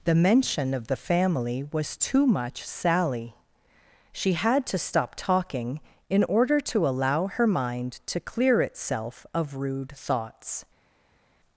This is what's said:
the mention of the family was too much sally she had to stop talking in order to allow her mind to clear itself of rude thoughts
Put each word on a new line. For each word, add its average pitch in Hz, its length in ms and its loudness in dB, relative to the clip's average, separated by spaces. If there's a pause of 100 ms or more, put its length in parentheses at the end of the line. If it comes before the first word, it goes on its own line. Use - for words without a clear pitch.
the 165 120 2
mention 170 580 4
of 120 140 -6
the 135 80 0
family 139 760 0
was 156 240 -4
too - 300 2
much 131 400 0
sally 143 720 -2 (760)
she 185 220 0
had 226 320 2
to 180 120 -4
stop - 380 -2
talking 147 640 -2 (280)
in 196 140 4
order 247 380 2
to 185 260 0
allow 135 400 0
her 226 220 0
mind 123 580 -2
to - 140 -4
clear 240 400 2
itself - 760 -4
of 139 200 -2
rude 135 360 -4
thoughts - 760 -6 (920)